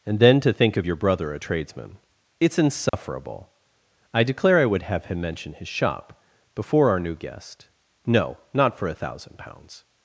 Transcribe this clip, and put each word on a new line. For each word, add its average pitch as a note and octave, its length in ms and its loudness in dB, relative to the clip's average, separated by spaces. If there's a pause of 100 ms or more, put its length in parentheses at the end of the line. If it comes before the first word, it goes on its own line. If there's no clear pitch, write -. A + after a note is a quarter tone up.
And G#2+ 140 -2
then B2 220 8
to C3+ 100 2
think A2 260 2
of F2 100 -2
your E2+ 100 -2
brother E2 380 0
a D2+ 60 -10
tradesman D2+ 600 -8 (400)
it's E3 200 0
insufferable! C#2 920 -2 (640)
I A#2 100 4
declare E3+ 360 2
I C#3+ 80 4
would G2 160 0
have F2+ 240 -6
him F2 140 -6
mention E2 340 -8
his - 140 -16
shop, - 520 -6 (340)
before C#3+ 360 2
our F#2 100 0
new E2+ 160 -6
guest - 520 -16 (380)
no, G2+ 300 0 (180)
not C3 240 0
for - 80 -6
a D#2+ 80 -6
thousand - 420 -12
pounds - 480 -20 (200)